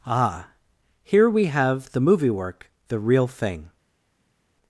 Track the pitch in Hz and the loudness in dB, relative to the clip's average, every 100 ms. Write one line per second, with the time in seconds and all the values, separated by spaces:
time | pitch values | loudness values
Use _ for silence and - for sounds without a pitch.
0 | - 120 117 82 - _ _ _ _ _ | -4 -2 -2 -4 -18 _ _ _ _ _
1 | - 202 226 214 185 143 131 131 131 131 | 0 2 4 2 0 0 0 -2 -4 -2
2 | 139 196 135 98 92 - - _ _ 113 | 2 2 2 -2 -6 -12 -20 _ _ -6
3 | 110 131 127 - 107 85 80 _ _ _ | 0 0 0 -4 -8 -6 -16 _ _ _
4 | _ _ _ _ _ _ | _ _ _ _ _ _